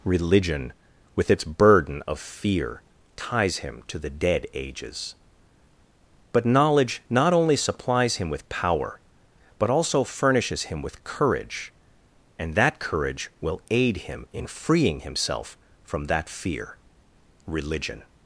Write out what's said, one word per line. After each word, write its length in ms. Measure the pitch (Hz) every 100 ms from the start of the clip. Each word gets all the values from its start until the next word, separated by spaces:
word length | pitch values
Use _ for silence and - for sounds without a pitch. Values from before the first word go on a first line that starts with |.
Religion 680 | 98 90 85 98 87 71 64 - _ _ _
with 140 | - -
its 140 | 101
burden 580 | 80 78 104 98 71 71 -
of 120 | 76
fear 640 | - - 107 90 62 - _ _ _
ties 420 | - - 120 98 -
him 260 | 71 57 -
to 120 | 87
the 100 | 76
dead 380 | 73 87 80 -
ages. 600 | 69 67 65 - - - - _ _ _ _ _ _ _ _ _ _ _
But 120 | 120
knowledge 580 | 117 131 151 147 123 - _
not 240 | 120 160
only 220 | 175 165
supplies 600 | 139 - - - 123 123
him 160 | - 85
with 180 | 73 -
power, 500 | - 87 82 - - _ _ _ _ _ _
but 100 | 107
also 340 | 143 165 143
furnishes 600 | 123 - 135 131 - 80
him 180 | - 76
with 220 | 69 -
courage, 680 | - - 143 71 53 - - _ _ _ _ _ _ -
and 160 | 80
that 240 | 80 135 -
courage 500 | - 82 69 67 - _
will 200 | 80 85 -
aid 280 | 117 127 90
him 280 | - 127 -
in 140 | 117 123
freeing 540 | - - 170 123 69
himself 580 | 71 - - 62 55 - _ _
from 240 | - 78 73
that 200 | 80 -
fear 500 | - 98 65 53 - _ _ _ _ _ _
religion. 580 | - 80 73 78 - 55 - _